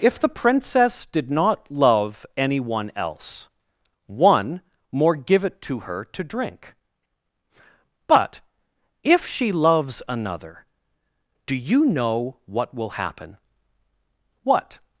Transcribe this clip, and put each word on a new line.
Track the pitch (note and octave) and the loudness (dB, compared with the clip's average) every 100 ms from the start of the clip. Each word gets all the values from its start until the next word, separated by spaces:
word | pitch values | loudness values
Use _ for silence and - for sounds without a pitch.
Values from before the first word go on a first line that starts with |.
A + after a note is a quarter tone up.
If | A3+ - | 0 0
the | D4+ | -6
princess | - C4 C4+ - B3+ A#3+ - | 0 0 0 0 2 2 0
did | - D#3+ B2+ | -6 -6 -2
not | D3 F#3+ G3+ _ | 0 0 -2 _
love | C#3+ C3+ A2 G#2 G#2 - | 4 6 6 0 -8 -12
anyone | - C3+ C#3 A#2+ A2 G#2 | -4 -2 -2 -2 -4 -4
else, | G2+ F2 D2+ - - - _ _ _ _ _ _ | -6 -6 -8 -16 -18 -20 _ _ _ _ _ _
one | G#2 F#3 C#3 G2+ F3+ _ _ _ | 2 4 4 0 -8 _ _ _
more | C3+ D#3+ | 0 2
give | D3+ C3 F#3+ | 0 2 2
it | F3+ _ | 2 _
to | - B2+ | -8 -8
her | - F2+ | -6 -10
to | A2 - | -8 -12
drink; | D#3 A3+ B3+ E2+ - _ _ _ _ _ _ _ _ _ _ _ _ _ - | -8 -6 -8 -10 -20 _ _ _ _ _ _ _ _ _ _ _ _ _ 4
but, | D#4 - - _ _ _ _ _ _ | 4 4 -10 _ _ _ _ _ _
if | C4+ E4+ - | 2 2 2
she | - A#3 | -4 -2
loves | F3 D#3 E3 C3+ A#2+ - | 2 4 2 0 -10 -8
another, | A#2+ G#2 E2+ E2 E2 _ _ _ _ _ _ _ _ | -6 -6 -8 -12 -20 _ _ _ _ _ _ _ _
do | - | -8
you | C3 B2+ C4 | -8 0 2
know | D4+ D3+ A#2 A#2 B2 - - | 2 2 0 -2 -4 -10 -6
what | G#2 A#2+ | -6 -4
will | A#2+ A2 | -6 -8
happen?" | - F#2 - E2 G2 _ _ _ _ _ _ _ _ _ _ | -4 -6 -6 -18 -20 _ _ _ _ _ _ _ _ _ _
"What?" | B3+ B3+ - - _ _ | 0 0 0 -20 _ _